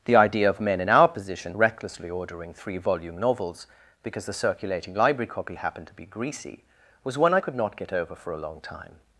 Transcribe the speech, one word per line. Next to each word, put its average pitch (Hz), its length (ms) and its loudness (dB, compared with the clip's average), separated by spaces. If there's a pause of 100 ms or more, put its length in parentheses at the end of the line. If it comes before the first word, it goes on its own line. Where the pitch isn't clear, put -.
The 120 100 4
idea 107 340 6
of 98 100 0
men 101 220 0
in 92 80 -2
our 143 180 8
position 95 500 -8
recklessly 104 540 0
ordering 87 440 -8
three 95 240 -8
volume 85 400 -2
novels 104 480 -2 (360)
because 113 240 -8
the 101 80 -6
circulating 92 600 -2
library 120 320 2
copy 92 300 -8
happened 85 340 -6
to - 60 -20
be 87 120 -16
greasy, 113 560 -10 (420)
was 131 140 -4
one 170 160 6
I 190 60 6
could 156 180 -2
not 107 220 -2
get 92 160 -8
over 85 220 -2
for - 160 -10
a 78 60 -6
long 78 240 -8
time. 80 300 -14 (280)